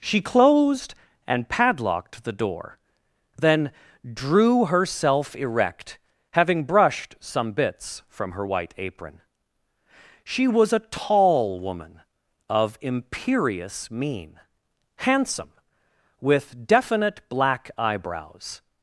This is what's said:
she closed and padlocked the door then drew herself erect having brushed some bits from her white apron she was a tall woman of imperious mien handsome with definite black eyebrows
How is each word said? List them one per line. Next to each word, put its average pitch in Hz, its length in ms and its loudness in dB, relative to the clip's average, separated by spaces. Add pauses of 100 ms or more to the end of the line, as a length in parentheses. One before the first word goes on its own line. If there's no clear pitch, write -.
she - 180 -2
closed 285 760 4 (300)
and 123 220 -2
padlocked 110 760 -2
the - 80 -6
door 98 460 -6 (580)
then 156 340 2 (420)
drew 208 520 4
herself 151 680 0
erect 113 640 -4 (320)
having 170 340 2
brushed 170 540 2
some 113 340 -4
bits - 560 -6
from 95 220 -8
her 98 140 -6
white 92 340 -4
apron 87 440 -12 (1000)
she - 240 -2
was 226 260 4
a 220 60 2
tall 160 800 0
woman 85 420 -10 (480)
of 110 320 0
imperious 123 1080 -4
mien 110 480 -8 (580)
handsome 262 540 -2 (680)
with 135 440 0
definite 220 640 0
black 131 480 -2
eyebrows 90 840 -6 (220)